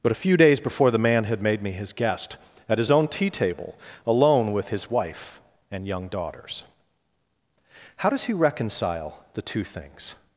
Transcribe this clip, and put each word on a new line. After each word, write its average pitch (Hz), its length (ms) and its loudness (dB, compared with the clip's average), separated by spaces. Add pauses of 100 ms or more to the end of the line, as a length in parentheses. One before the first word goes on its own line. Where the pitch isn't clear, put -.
But 120 80 2
a - 40 2
few 185 220 2
days 147 240 6
before 127 300 2
the 113 80 2
man 117 260 2
had 104 180 -4
made 104 200 0
me 101 100 -6
his 95 200 -10
guest - 460 -4 (300)
at 110 100 2
his 117 120 0
own 151 180 4
tea 196 220 -2
table, - 460 -4 (300)
alone 120 460 4
with 101 180 -2
his - 220 -6
wife 98 500 -6 (320)
and 95 140 -8
young 92 220 -6
daughters. - 560 -10 (1300)
How 196 120 0
does 269 140 -2
he 226 100 -2
reconcile 104 920 -2 (100)
the 107 80 -6
two 107 220 -4
things? - 500 -12 (240)